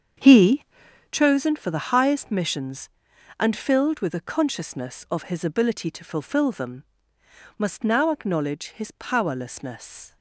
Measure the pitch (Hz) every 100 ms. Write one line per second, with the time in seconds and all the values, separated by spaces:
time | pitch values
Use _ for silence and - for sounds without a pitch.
0 | _ _ 277 247 185 277 _ _ - _
1 | _ - 294 277 311 302 185 156 - 247
2 | 269 285 - 196 165 151 131 135 - _
3 | _ _ - - 220 208 - 269 294 311
4 | 175 165 - - 302 - 160 - 127 -
5 | - 165 - 175 170 190 233 220 170 -
6 | - 156 - 285 285 - 123 127 - _
7 | _ _ _ - - - 208 - 214 233
8 | 320 302 202 165 147 147 - - 214 _
9 | - 247 180 127 123 - 127 117 - -
10 | - _